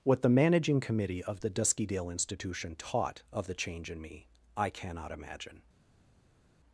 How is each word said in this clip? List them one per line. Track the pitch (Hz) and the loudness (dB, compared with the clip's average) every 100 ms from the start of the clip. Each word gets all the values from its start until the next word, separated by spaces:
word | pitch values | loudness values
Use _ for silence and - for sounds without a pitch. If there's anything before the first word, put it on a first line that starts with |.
What | - 127 | 4 6
the | 127 | 8
Managing | 127 165 170 156 139 | 8 8 6 4 2
Committee | - 110 98 90 | 2 0 0 -4
of | 98 101 | -6 -4
the | 110 | -4
Duskydale | 95 110 - 104 95 87 | 0 0 0 -2 -2 -4
Institution | 87 - 95 98 87 87 | -4 -6 -4 -6 -6 -8
taught | 80 - 120 73 - _ | -10 -4 -2 -2 -6 _
of | - 92 | -8 -6
the | |
change | 90 - 85 80 | -6 -6 -8 -10
in | 80 | -10
me, | 78 78 - _ _ | -12 -16 -20 _ _
I | - 101 | -4 -4
cannot | - 95 82 78 | -4 -10 -8 -10
imagine. | 78 - - - - _ _ _ _ _ _ _ _ _ _ _ | -10 -12 -12 -14 -16 _ _ _ _ _ _ _ _ _ _ _